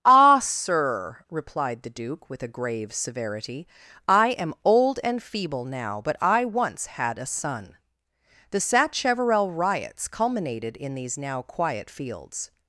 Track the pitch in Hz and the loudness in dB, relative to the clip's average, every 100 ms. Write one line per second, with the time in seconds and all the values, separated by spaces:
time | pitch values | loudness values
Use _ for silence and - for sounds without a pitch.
0 | - 262 277 277 - - - 165 139 110 | 10 10 10 8 4 -6 0 2 2 -2
1 | 90 - _ 160 - 160 135 120 123 117 | -6 -12 _ -8 -6 -4 -4 -4 -10 -8
2 | 117 160 - 131 120 120 123 113 107 - | -8 -8 -10 -12 -10 -6 -4 -4 -6 -6
3 | - 120 110 107 - 131 170 - - - | -6 -6 -6 -6 -8 -12 -14 -20 -20 -8
4 | - 196 226 247 170 - 190 226 262 269 | 2 4 4 0 -6 0 4 6 4 0
5 | 240 240 - 214 170 135 127 131 110 104 | -4 -4 -6 -6 -4 -6 -6 -6 -6 -4
6 | 135 151 175 220 247 220 202 87 - - | -4 0 2 2 0 -2 -4 -4 -12 -4
7 | 120 110 131 - 151 120 90 - _ _ | -4 -4 -8 -6 -6 -6 -10 -20 _ _
8 | _ _ _ _ _ 202 - 240 302 - | _ _ _ _ _ -4 2 2 2 0
9 | 262 247 247 214 196 165 180 175 - - | -2 0 2 2 2 0 0 0 -6 -10
10 | - - 233 240 156 113 113 113 139 135 | -12 -2 -2 0 -4 -4 -6 -8 -8 -8
11 | 127 131 139 131 - - 165 110 - - | -8 -8 -6 -6 -8 -2 -2 -2 -10 -10
12 | 131 95 69 - - _ | -10 -10 -12 -12 -14 _